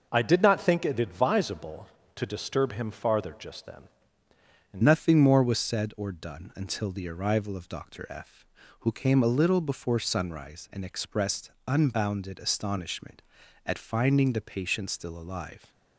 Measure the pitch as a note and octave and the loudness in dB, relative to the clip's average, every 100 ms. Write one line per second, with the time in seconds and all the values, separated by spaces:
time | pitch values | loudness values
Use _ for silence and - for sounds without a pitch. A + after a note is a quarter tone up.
0 | _ A#2+ A2+ F3 G3+ G3 - E3+ D#3+ A#2 | _ 0 4 6 6 6 2 2 0 0
1 | A2+ - B2+ G#3+ - E2+ E2 D#2 - _ | -2 2 2 2 0 -6 -10 -12 -16 _
2 | _ - A2 G#2 - C3+ C3 G#2 A2+ G2 | _ -8 -6 -6 -2 0 0 -2 -8 -2
3 | A#2 A2 F2 - E2 - - E2+ - _ | 0 0 0 -12 -14 -14 -16 -18 -20 _
4 | _ _ _ _ _ _ _ F#2 A#2+ D#3 | _ _ _ _ _ _ _ 4 6 6
5 | - D#3+ C#3 C3+ B2 A#2 - A2+ G#2+ - | 6 6 8 6 4 0 -2 -2 -4 -4
6 | G2+ E2+ E2 D#2 F#2 - F#2+ - G#2 F#2 | -8 -8 -12 -12 -14 -10 -8 -4 -4 -4
7 | F2 E2 G2+ G#2+ G#2 F#2+ E2+ D#2+ - - | -8 -4 0 0 0 -8 -8 -12 -12 -14
8 | - - - - _ _ - _ A#2 - | -12 -12 -14 -20 _ _ -20 _ -4 0
9 | C3 C3+ A#2 B2 E3+ F#3 D3+ C3 - A#2 | 2 4 4 4 2 2 0 -4 -2 -2
10 | - G2+ F2+ D#2 C#2 D#2 - F#2+ F#2 - | 0 -2 -2 -8 -12 -16 -12 -10 -8 -8
11 | - A2 G2 - - _ - C#3 D3 A2+ | -4 -2 -2 -4 -10 _ -2 0 2 0
12 | G#2 G2+ F#2+ F#2+ - - G#2 G2 E2+ - | -2 -4 -6 -8 -6 -4 -2 -4 -4 -10
13 | - - _ _ - _ - F#2 - A2+ | -12 -20 _ _ -20 _ -6 -6 -2 0
14 | C3 C#3 C3+ A2+ - G2 F#2 - G2 - | 4 4 4 0 -4 -8 -4 -4 -4 -6
15 | E2+ E2+ E2 F#2 D#2+ - - _ _ | -8 -10 -8 -8 -8 -14 -20 _ _